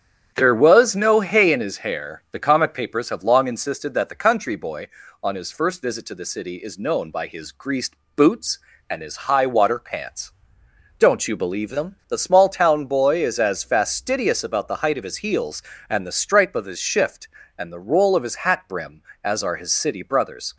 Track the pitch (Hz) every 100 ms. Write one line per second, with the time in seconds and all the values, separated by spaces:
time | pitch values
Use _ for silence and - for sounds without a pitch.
0 | _ _ _ - 131 113 151 208 247 196
1 | 220 220 185 214 185 135 101 - 110 78
2 | 73 78 _ 95 139 156 156 - 117 113
3 | 120 101 95 127 131 117 139 135 147 120
4 | 101 - 214 233 131 98 82 76 92 -
5 | - _ 101 98 87 - 170 180 123 113
6 | - 90 87 113 90 87 107 90 123 151
7 | 80 80 82 85 78 _ 135 135 120 _
8 | _ - 151 233 - - _ _ _ 82
9 | 78 - - 139 135 117 101 117 - 85
10 | 64 - - _ _ _ _ _ _ _
11 | 202 120 - 104 90 98 104 135 170 202
12 | _ 117 - 185 190 - 175 151 135 135
13 | 135 170 139 113 107 95 - 113 104 -
14 | - 262 202 120 110 107 - 101 156 139
15 | 95 - 214 160 76 - - - - 107
16 | 90 - - 202 185 120 98 87 - 208
17 | 135 - - - - - 87 87 98 160
18 | 196 185 120 - 180 185 _ 92 73 78
19 | _ - 101 104 95 82 87 - 156 104
20 | 87 135 98 65 -